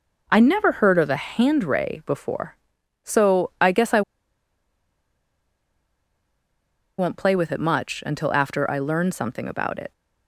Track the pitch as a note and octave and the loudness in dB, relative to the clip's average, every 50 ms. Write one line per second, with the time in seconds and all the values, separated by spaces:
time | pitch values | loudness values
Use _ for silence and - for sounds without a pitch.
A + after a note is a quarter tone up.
0 | _ _ _ _ _ _ F3+ G#3 A#3 C4 F4+ G#4+ G#4+ F#4 - - A3 G3 F#3 F3 | _ _ _ _ _ _ 4 6 6 6 4 4 2 0 2 4 2 4 4 4
1 | D#3 C3 C3+ - - - - - A#3 C#4 D#4 D4 G3+ D3 A#2 C2+ C#2 - - - | 2 0 -2 -6 -6 -8 -2 0 2 2 2 0 0 0 -2 -2 -2 -4 -8 -10
2 | - - C#3+ - - - - - - - - _ _ _ _ _ _ _ _ _ | -6 -6 -6 -4 -4 -8 -6 -6 -8 -10 -12 _ _ _ _ _ _ _ _ _
3 | _ - - A3+ G#3 G3 F#3+ F#3 E3+ - _ _ F3 F#3 F#3 - A#3 - - G#3+ | _ -2 2 2 4 4 2 2 0 -4 _ _ 2 2 4 2 2 2 2 0
4 | G3+ _ _ _ _ _ _ _ _ _ _ _ _ _ _ _ _ _ _ _ | 0 _ _ _ _ _ _ _ _ _ _ _ _ _ _ _ _ _ _ _
5 | _ _ _ _ _ _ _ _ _ _ _ _ _ _ _ _ _ _ _ _ | _ _ _ _ _ _ _ _ _ _ _ _ _ _ _ _ _ _ _ _
6 | _ _ _ _ _ _ _ _ _ _ _ _ _ _ _ _ _ _ _ - | _ _ _ _ _ _ _ _ _ _ _ _ _ _ _ _ _ _ _ -4
7 | F#3 E3 - - - G3 G3 F#3 E3+ - D#3 - D3 D#3+ D#3 C3 C3 - - - | -4 -4 -4 -2 0 0 2 2 0 -2 -4 -4 0 0 0 0 -2 -6 -10 -10
8 | - - D3 - D#3 - - C#3+ C#3 - - D3 C#3+ - C#3 C#3 C#3 D3 D#3 E3 | -6 -6 -6 -2 -2 0 0 0 0 0 -2 -4 -2 -2 -2 -4 -2 -2 -2 0
9 | F3 F#3 E3+ - B2+ A2 - - B2 - - - - - - - - - _ _ | 0 -2 -2 -2 -6 -6 -6 -8 -8 -8 -6 -4 -4 -4 -6 -8 -10 -14 _ _
10 | _ _ _ _ _ | _ _ _ _ _